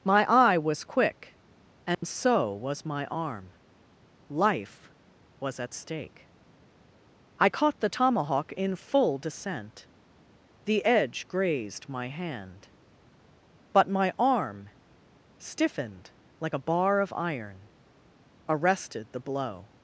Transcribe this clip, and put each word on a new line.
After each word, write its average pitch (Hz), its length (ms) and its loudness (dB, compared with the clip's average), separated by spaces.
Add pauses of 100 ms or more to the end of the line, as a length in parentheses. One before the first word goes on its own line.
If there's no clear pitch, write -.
My 208 240 6
eye 226 300 6
was 151 260 0
quick, - 540 0 (480)
and 175 220 -2
so 165 480 2
was 131 280 -6
my 143 280 -4
arm: 120 420 -6 (720)
life 151 640 -2 (520)
was 135 180 -6
at 123 140 -6
stake. - 560 -10 (1080)
I 196 120 6
caught - 300 0
the 208 100 0
tomahawk 160 640 0
in 190 220 -2
full 185 420 2
descent: 135 720 -10 (760)
the 214 220 0
edge 180 440 2
grazed 151 640 -2
my 123 200 -6
hand; 123 600 -10 (1040)
but - 160 4
my 190 300 0
arm, 131 500 0 (720)
stiffened 107 720 -4 (280)
like 160 160 -4
a 139 120 -6
bar 185 340 2
of 196 140 -2
iron, 107 580 -6 (800)
arrested 156 640 0
the 127 100 -8
blow. 120 480 -6 (120)